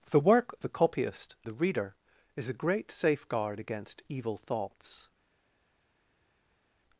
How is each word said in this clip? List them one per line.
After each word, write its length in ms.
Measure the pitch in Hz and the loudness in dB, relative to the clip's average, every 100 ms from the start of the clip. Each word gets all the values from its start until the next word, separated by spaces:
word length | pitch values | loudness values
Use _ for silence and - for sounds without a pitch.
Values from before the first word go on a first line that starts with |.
| - | 4
The 100 | 147 | 4
work 380 | 151 240 240 - | 8 6 4 -8
the 60 | 131 | -8
copyist 680 | - 165 - 113 - - - | 2 2 2 -2 -4 -14 -12
the 80 | 117 | -12
reader 420 | 110 180 120 101 - _ _ _ | -2 0 0 -4 -8 _ _ _
is 140 | - 120 | -8 -8
a 60 | |
great 360 | 127 156 208 - | -2 0 0 -4
safeguard 680 | - 165 143 - 117 104 101 | 0 2 0 -2 -2 -2 -4
against 440 | 85 107 95 - - | -6 -6 -6 -14 -10
evil 300 | 131 113 104 | -6 -4 -6
thoughts. 680 | - 117 98 _ - - - _ _ _ _ _ _ _ _ _ _ _ _ _ _ _ _ _ _ | -4 -4 -4 _ -20 -18 -20 _ _ _ _ _ _ _ _ _ _ _ _ _ _ _ _ _ _